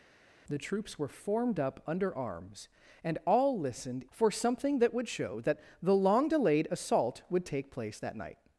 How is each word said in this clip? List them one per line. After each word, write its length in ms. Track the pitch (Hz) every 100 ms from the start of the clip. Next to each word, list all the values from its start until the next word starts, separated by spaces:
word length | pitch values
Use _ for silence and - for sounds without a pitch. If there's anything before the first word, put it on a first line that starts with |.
| _ _ _ - -
The 120 | 143
troops 380 | - 202 208 -
were 120 | 143
formed 500 | - - 220 247 180
up 220 | 135 - -
under 280 | 175 190
arms, 540 | 131 120 85 92 107 - _ - -
and 160 | 165 160 -
all 320 | 226 277 233
listened 460 | 135 - 131 127 -
for 200 | - 220
something 480 | - 240 254 285 285
that 140 | 233
would 160 | 233 240
show 320 | - 113 110
that 180 | 135 151 - -
the 140 | 170
long 340 | 196 190 220 302
delayed 380 | 320 196 151 156
assault 520 | 175 - 214 123 - -
would 160 | 180
take 260 | 180 139 139
place 280 | - 107 -
that 160 | 117
night. 220 | 110 80 - _